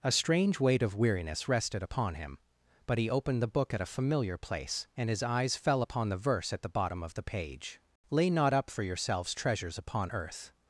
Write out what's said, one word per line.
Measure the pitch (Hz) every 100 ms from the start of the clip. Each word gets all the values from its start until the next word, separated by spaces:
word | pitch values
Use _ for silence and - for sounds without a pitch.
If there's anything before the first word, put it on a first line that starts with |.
A | 131
strange | - - 170 202 170
weight | 131 131
of | 117
weariness | 98 117 95 80 78 -
rested | 120 - 104
upon | 90 - 104 80
him, | 73 67 _ _ _ _ -
but | 117
he | 113
opened | 135 - 123
the | 117
book | 143 135
at | 147
a | 90 -
familiar | 135 151 104 87
place, | - 92 131 - - -
and | 113
his | 110
eyes | 120 120 127 -
fell | - 135
upon | 120 127 107
the | 95
verse | 120 107 -
at | 101
the | 92
bottom | 107 92 87
of | 85 -
the |
page. | - 107 78 65 - - _ _ _
"Lay | 147 180
not | 165 143
up | 139 -
for | -
yourselves | 95 90 - 95 87
treasures | - 131 110 87 90
upon | - 113 90
earth." | 104 80 - - _